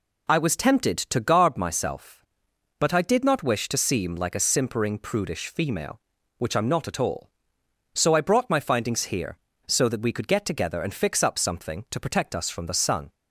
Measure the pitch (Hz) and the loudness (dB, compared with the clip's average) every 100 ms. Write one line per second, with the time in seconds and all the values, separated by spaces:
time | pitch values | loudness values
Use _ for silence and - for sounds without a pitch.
0 | _ _ - 160 160 - 262 269 - 87 | _ _ 0 2 2 2 2 4 2 -2
1 | - 127 110 170 170 117 87 - - 65 | -2 -2 4 4 4 2 -4 -2 -4 -6
2 | - - _ _ _ _ _ _ 147 175 | -14 -20 _ _ _ _ _ _ 0 2
3 | 175 247 269 269 139 104 - 131 - 123 | 2 2 4 2 2 0 0 -2 0 0
4 | 87 85 90 101 - 143 131 117 104 104 | 0 -2 -2 -2 0 0 0 0 -2 -2
5 | - 113 90 82 - - 156 95 71 - | -2 -2 -2 -6 -6 -4 -2 -2 -6 -12
6 | _ _ _ _ 120 117 110 160 117 - | _ _ _ _ 0 0 2 0 -2 -2
7 | 113 50 _ _ _ _ _ _ _ - | -2 -2 _ _ _ _ _ _ _ 0
8 | 170 160 151 220 247 156 - 123 117 117 | 4 4 4 2 4 -2 2 0 0 -2
9 | - 98 78 - _ _ - - 123 107 | -2 -4 -6 -10 _ _ -4 2 2 2
10 | 117 - 110 202 - 156 87 85 92 - | -2 -2 0 0 0 -2 -2 -2 -6 -2
11 | 202 - 131 - - 85 - 80 - - | -2 2 0 0 -4 -4 -8 -10 -8 -8
12 | - 196 - 85 - - 85 87 - 101 | -2 -2 -2 -6 -6 -6 -4 -2 0 -2
13 | 71 _ _ | -4 _ _